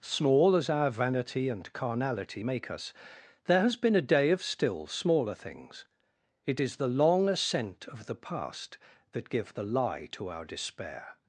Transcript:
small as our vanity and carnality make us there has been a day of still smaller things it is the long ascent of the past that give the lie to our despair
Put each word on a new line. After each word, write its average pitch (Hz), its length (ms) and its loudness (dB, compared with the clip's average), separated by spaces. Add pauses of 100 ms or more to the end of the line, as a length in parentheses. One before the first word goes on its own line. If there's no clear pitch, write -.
small 151 540 4
as 165 140 2
our 147 200 2
vanity 127 580 -2
and 107 260 -6
carnality 117 720 -4
make 120 300 -4
us - 240 -10 (520)
there 180 160 6
has 226 140 2
been 226 200 2
a 185 60 6
day 143 280 4
of 180 140 2
still 90 440 -2
smaller 139 480 0
things - 500 -16 (600)
it 139 160 -2
is 131 160 -2
the 135 120 -2
long 165 420 4
ascent 127 580 -2
of 110 180 -14
the 123 100 -6
past - 640 -10 (360)
that 120 160 -8
give 113 240 -4
the 113 100 -6
lie 101 480 -2
to 95 180 -8
our 82 160 -8
despair 80 680 -12 (140)